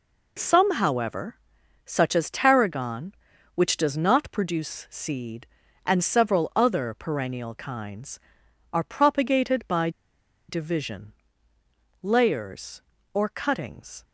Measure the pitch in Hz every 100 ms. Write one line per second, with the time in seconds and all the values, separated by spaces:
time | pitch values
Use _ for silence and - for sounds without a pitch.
0 | _ _ _ - - 339 403 285 180 123
1 | 113 98 185 - _ _ _ _ - -
2 | 165 170 156 - 269 269 208 143 123 117
3 | 175 _ _ _ _ - 175 - 151 143
4 | 175 262 - - 185 165 156 - - -
5 | - 135 120 117 - _ _ _ - 185
6 | - 240 220 185 160 - 240 180 120 110
7 | - 147 127 127 117 113 - 120 104 101
8 | 143 - _ _ _ _ _ 170 160 -
9 | 285 285 247 269 247 254 - 170 165 -
10 | _ _ _ _ _ 170 156 170 131 101
11 | 107 _ _ _ _ _ _ _ _ _
12 | 190 233 233 135 101 - - - _ _
13 | _ 202 208 - - 269 117 - - -
14 | _